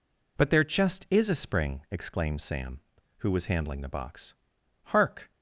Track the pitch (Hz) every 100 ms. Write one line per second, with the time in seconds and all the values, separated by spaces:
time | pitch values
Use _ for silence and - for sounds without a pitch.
0 | _ _ _ - - 156 151 - 190 -
1 | - 202 220 165 - 95 73 67 - 90
2 | - 95 78 73 - 71 65 65 _ _
3 | _ _ 107 92 - 87 73 71 69 76
4 | 62 - - _ _ _ _ _ - 214
5 | 180 - - _